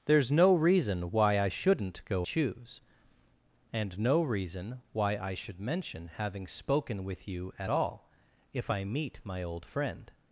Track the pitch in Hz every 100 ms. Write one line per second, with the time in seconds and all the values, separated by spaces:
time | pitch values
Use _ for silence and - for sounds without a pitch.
0 | - 151 123 151 190 175 165 190 113 90
1 | 87 110 104 104 101 - - 170 95 -
2 | - 95 87 165 131 123 117 - _ _
3 | _ _ _ _ _ _ _ 113 104 90
4 | 113 156 156 104 90 90 98 127 _ 110
5 | 101 104 95 95 - 90 107 175 - 87
6 | 85 - 104 95 95 - - 143 - 101
7 | 95 92 - 90 92 - 101 151 92 -
8 | _ _ _ _ _ 127 - 101 98 131
9 | 151 - 98 92 87 85 - 143 139 98
10 | 107 _ _